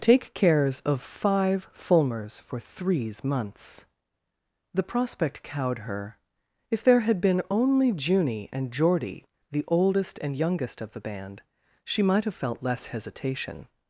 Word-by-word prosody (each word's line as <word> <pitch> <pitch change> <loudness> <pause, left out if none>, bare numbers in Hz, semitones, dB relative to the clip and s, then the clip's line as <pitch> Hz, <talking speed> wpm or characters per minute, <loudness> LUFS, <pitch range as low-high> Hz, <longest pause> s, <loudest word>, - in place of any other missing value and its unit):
Take 245 +3 +6
cares 150 -8 +4
of 145 -2 0
five 195 +4 0
Fulmers 120 - +1
for 125 - -8
threes 120 - -3
months! 130 -7 -5 0.9
The 190 - +2
prospect 190 - -2
cowed 130 -4 -3
her. 100 -1 -8 0.5
If 225 -1 -1
there 250 -1 +8
had 225 -4 +1
been 185 -1 +3
only 260 +4 +4
Junie 150 - +1
and 130 -2 -5
Geordie, 165 +6 +1 0.2
the 150 0 -2
oldest 190 +3 +2
and 145 -1 -3
youngest 160 -3 -2
of 110 -1 -9
the - - -11
band, 100 -2 -9 0.4
she 210 - +1
might 195 +2 +4
have 215 -4 -3
felt 125 -6 -5
less 125 -1 -2
hesitation. 130 +4 -6
155 Hz, 145 wpm, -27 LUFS, 125-195 Hz, 0.9 s, there